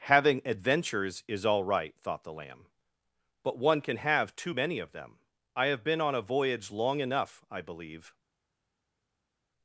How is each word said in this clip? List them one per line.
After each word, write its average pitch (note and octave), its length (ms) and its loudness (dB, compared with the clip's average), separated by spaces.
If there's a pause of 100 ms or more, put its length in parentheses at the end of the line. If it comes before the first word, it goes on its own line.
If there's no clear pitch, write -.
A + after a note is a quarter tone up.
"Having C#3 400 6
adventures A2 800 0
is G2+ 180 -6
all G#2 180 4
right," F#2 360 0
thought E2 240 -6
the E2 100 -12
Lamb, C#2 380 -16 (720)
"but C3 140 -2
one D3+ 240 2
can B2+ 160 -4
have C#3 380 0
too - 180 -8
many D3+ 260 -2
of E2+ 140 -8
them. C2 280 -16 (340)
I C3 120 0
have C#3 180 -2
been D#3+ 180 0
on C#3+ 140 2
a A#2+ 80 0
voyage B2 480 -2
long B2 300 -2
enough, C3 500 -4
I F#2+ 120 -8
believe. E2 520 -14 (1500)